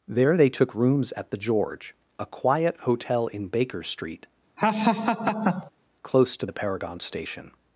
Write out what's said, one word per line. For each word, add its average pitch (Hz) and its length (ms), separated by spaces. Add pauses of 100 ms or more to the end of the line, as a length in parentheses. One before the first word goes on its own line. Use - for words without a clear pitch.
There 127 280
they 151 140
took 131 240
rooms 127 440
at - 160
the 107 60
George, 101 580 (240)
a 104 80
quiet 160 540
hotel 120 480
in 101 200
Baker 117 340
Street, - 440 (1800)
close - 340
to - 80
the 95 100
Paragon 90 460
Station. - 520 (240)